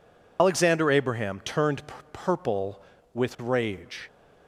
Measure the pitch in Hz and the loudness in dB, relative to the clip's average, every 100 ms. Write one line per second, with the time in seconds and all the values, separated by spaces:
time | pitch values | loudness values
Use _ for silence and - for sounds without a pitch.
0 | _ _ _ - 185 170 175 160 156 139 | _ _ _ 2 2 4 2 4 4 4
1 | 131 117 101 98 - - 151 139 - - | 2 -4 -4 -6 -4 0 0 0 -8 -20
2 | - - - 175 - 101 98 98 - _ | -18 -6 -2 -2 0 -2 -4 -8 -20 _
3 | _ 120 123 - 120 127 113 90 90 - | _ -2 -2 -2 0 0 0 -4 -12 -16
4 | - _ _ _ | -16 _ _ _